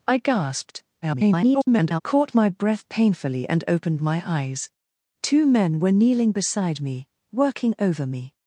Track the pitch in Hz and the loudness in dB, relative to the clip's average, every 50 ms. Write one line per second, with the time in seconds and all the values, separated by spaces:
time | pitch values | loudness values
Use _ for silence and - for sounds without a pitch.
0 | _ - 254 254 _ 277 262 208 156 135 135 - - - _ - _ _ _ _ | _ 0 -2 0 _ 0 0 0 -2 -2 -6 -8 -12 -12 _ -20 _ _ _ _
1 | - 156 147 127 208 208 190 170 190 254 269 277 269 262 240 220 165 151 170 160 | -4 -4 -2 2 2 2 2 4 2 2 2 2 2 2 2 2 2 0 -2 -4
2 | _ - - 285 294 - - 233 214 208 180 _ 202 214 220 208 - _ - 214 | _ 0 0 0 0 2 2 2 2 2 0 _ -2 -2 -2 -4 -8 _ -2 2
3 | 226 214 180 - - 135 127 127 123 - 165 165 - - 170 165 - 170 160 143 | 2 2 2 0 -4 -6 -4 -4 -4 -2 -2 -2 0 0 -2 0 0 -2 -2 0
4 | 151 156 156 170 - - 165 147 135 131 135 131 - - _ _ _ _ _ _ | 0 -2 -2 -2 -4 -4 -4 -4 -4 -4 -8 -10 -12 -14 _ _ _ _ _ _
5 | _ _ _ _ - - 285 302 311 277 254 233 196 165 156 156 170 190 196 202 | _ _ _ _ -4 0 2 2 4 4 4 4 4 2 2 0 2 2 4 4
6 | 226 247 254 240 233 220 196 208 185 - - 208 190 175 156 139 143 139 131 127 | 4 4 4 2 2 0 0 -2 -4 -4 -4 -2 -2 -2 -4 -4 -6 -8 -8 -8
7 | 135 _ _ _ _ _ - 233 277 277 - - - 233 214 - 202 190 165 147 | -12 _ _ _ _ _ -2 -2 0 0 0 -2 -2 -2 -2 0 0 -2 0 -2
8 | 143 131 131 127 127 135 _ _ _ | -4 -6 -6 -8 -10 -12 _ _ _